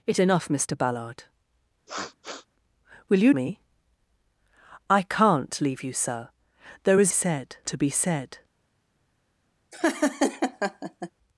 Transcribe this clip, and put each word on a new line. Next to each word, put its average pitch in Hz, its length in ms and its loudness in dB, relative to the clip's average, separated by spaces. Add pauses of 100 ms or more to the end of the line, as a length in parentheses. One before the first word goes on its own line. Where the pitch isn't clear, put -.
"It 208 120 0
enough, 185 300 2
Mister 143 260 -2
Ballard. 120 480 -4 (1900)
Will 196 80 6
you 247 160 6
me?" 196 300 -2 (1300)
"I 196 140 4
can't 185 580 2
leave 139 200 -2
you, 127 120 -8
sir: 120 340 -6 (560)
there 190 160 6
is 202 160 4
said 147 560 -4
to - 140 -8
be 143 120 2
said. 147 500 -4 (3000)